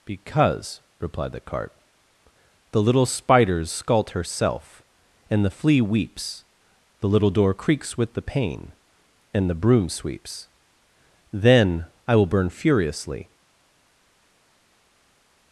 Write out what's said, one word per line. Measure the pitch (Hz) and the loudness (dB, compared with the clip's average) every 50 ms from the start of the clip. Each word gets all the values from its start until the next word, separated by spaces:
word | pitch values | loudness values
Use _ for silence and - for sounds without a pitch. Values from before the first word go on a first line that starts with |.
| _ | _
"Because," | - 101 92 _ - - 151 143 95 67 50 - - - - _ _ _ _ | -12 -14 -14 _ -4 0 2 2 2 2 -2 -8 -14 -18 -18 _ _ _ _
replied | - 80 - - 71 65 | -10 -10 -6 -8 -8 -8
the | 64 62 | -8 -12
cart: | _ - 73 64 52 - _ _ _ _ _ _ _ _ _ _ _ _ _ _ _ _ _ _ _ _ | _ -8 -8 -8 -8 -10 _ _ _ _ _ _ _ _ _ _ _ _ _ _ _ _ _ _ _ _
"The | - 113 | -2 2
little | 104 117 123 135 127 | 2 4 4 2 2
Spider's | - - - _ - 131 123 117 95 90 82 80 78 | 0 -2 -8 _ 4 6 6 6 4 2 -2 -2 -6
scalt | - - - - 123 110 101 - | -8 -10 -4 0 0 0 0 -2
herself, | - 92 85 - - - 117 85 58 - - - - - _ _ _ _ _ _ _ _ _ _ | -6 -8 -8 -8 -6 -2 -2 -2 -2 -4 -12 -20 -20 -20 _ _ _ _ _ _ _ _ _ _
And | 110 104 101 | -2 0 0
the | 95 | -2
Flea | - - - 156 151 131 | -2 -2 0 2 4 4
weeps; | 117 95 110 110 87 - _ - - - - - _ _ _ _ _ _ _ _ _ _ _ _ | 2 2 0 -2 -2 -4 _ -14 -14 -14 -14 -16 _ _ _ _ _ _ _ _ _ _ _ _
The | - | -2
little | 98 101 107 101 101 | 2 2 4 2 2
door | 87 107 101 95 95 | 2 2 2 2 0
creaks | - - - 156 135 - - - | -2 0 -2 -2 -2 -4 -12 -4
with | - 117 - _ | -4 -4 -4 _
the | - - | -10 -10
pain, | - - 143 123 85 65 50 50 - - _ _ _ _ _ _ _ _ _ _ _ | -4 -4 -2 -2 -2 -6 -8 -12 -18 -20 _ _ _ _ _ _ _ _ _ _ _
And | - 104 95 | -2 -2 0
the | 90 85 | 0 -2
broom | 80 90 117 127 117 90 78 | 0 2 4 4 4 2 -2
sweeps." | - - - 76 62 - _ - - - - _ _ _ _ _ _ _ _ _ _ _ _ _ _ _ _ _ | -8 -8 -8 -10 -10 -10 _ -18 -18 -18 -18 _ _ _ _ _ _ _ _ _ _ _ _ _ _ _ _ _
"Then," | - 101 101 120 127 123 107 92 85 82 85 - _ _ _ | -8 2 4 6 6 6 6 2 0 -4 -6 -10 _ _ _
"I | - 117 | 2 2
will | 110 101 | 2 4
burn | 85 104 98 92 87 | 4 2 0 0 0
furiously." | - - - 160 147 110 87 73 71 - - 82 69 53 - _ _ _ _ _ _ _ _ _ _ _ _ _ _ _ _ _ _ _ _ _ _ _ _ _ _ _ _ _ _ _ _ _ _ _ _ _ _ _ _ _ _ _ _ _ | -4 -2 0 0 2 2 0 -2 -6 -8 -10 -10 -12 -12 -12 _ _ _ _ _ _ _ _ _ _ _ _ _ _ _ _ _ _ _ _ _ _ _ _ _ _ _ _ _ _ _ _ _ _ _ _ _ _ _ _ _ _ _ _ _